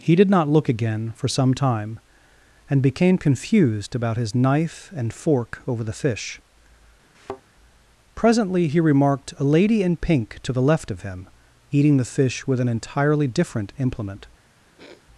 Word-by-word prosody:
He 165 - +4
did 200 +1 +6
not 175 -7 +3
look 155 0 +3
again 115 -3 -3
for - - -4
some 130 +1 +2
time, 115 -5 -3 0.7
and 140 -1 +2
became 180 +7 +3
confused 140 - +1
about 115 -2 -3
his 120 -3 -4
knife 140 +6 0
and 115 -5 -5
fork 130 -9 -2
over 120 -3 -4
the 110 -1 -7
fish. - - -5 1.7
Presently 215 -7 +2
he 170 +4 +1
remarked 140 -1 +2
a 140 - -4
lady 195 +10 +4
in 175 -3 0
pink 140 -12 -2
to - - -5
the 125 0 -2
left 155 +1 +1
of 95 -5 -9
him 95 -2 -13 0.4
eating 145 0 +4
the 125 - -1
fish 130 +3 -2
with 130 -2 0
an 125 - 0
entirely 140 +6 0
different 120 - -3
implement. 110 -7 -6
135 Hz, 155 wpm, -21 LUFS, 115-160 Hz, 1.7 s, did